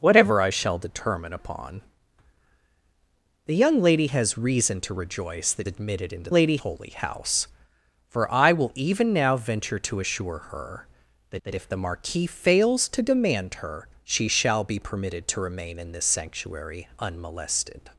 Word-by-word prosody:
'Whatever 205 - +8
I 95 - +3
shall 95 -1 -1
determine 90 -2 -5
upon, 90 - -12 1.6
the 155 - -2
young 270 - +5
lady 160 -4 +5
has 120 -8 +1
reason 120 -5 +1
to 95 +2 -6
rejoice 85 -2 -3
that 105 -2 -7
admitted 100 -2 -6
into 85 - -11
lady 160 -3 +5
holy 135 - -9
house; - - -1 0.6
for - - -2
I 170 - +8
will 135 -8 -1
even 195 - +1
now 135 -6 +3
venture 110 -3 -4
to 100 0 -4
assure 95 -4 -4
her, - - -12 0.4
that - - -10
that 95 - -9
if 95 -1 -8
the 95 - -6
marquis 95 - -3
fails 205 +8 +4
to 255 - -2
demand 205 - +1
her, - - -11 0.2
she 110 - 0
shall 110 0 +3
be 100 +1 -5
permitted 95 -3 -8
to 100 - 0
remain 85 -2 -8
in 85 0 -13
this 85 - -4
sanctuary 80 +3 -2
unmolested. 85 -1 -5
105 Hz, 155 wpm, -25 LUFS, -, 1.6 s, Whatever